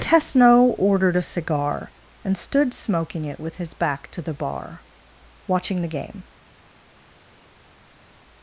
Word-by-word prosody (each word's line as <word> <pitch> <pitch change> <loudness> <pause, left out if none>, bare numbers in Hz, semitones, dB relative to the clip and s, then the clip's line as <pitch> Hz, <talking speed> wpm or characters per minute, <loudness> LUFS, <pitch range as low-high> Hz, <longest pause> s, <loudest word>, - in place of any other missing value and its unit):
Tesno 250 -6 +6
ordered 190 -2 +3
a 180 - +3
cigar 155 -4 -3 0.3
and 190 0 -1
stood 275 +7 +1
smoking 165 -7 -2
it 145 -2 -8
with 160 +1 -8
his 175 -3 -7
back 145 -5 -3
to 175 - -6
the 160 0 -6
bar, 70 - -8 0.6
watching 185 0 -1
the 170 - -3
game. 155 -3 -8
175 Hz, 120 wpm, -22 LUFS, 160-200 Hz, 0.6 s, Tesno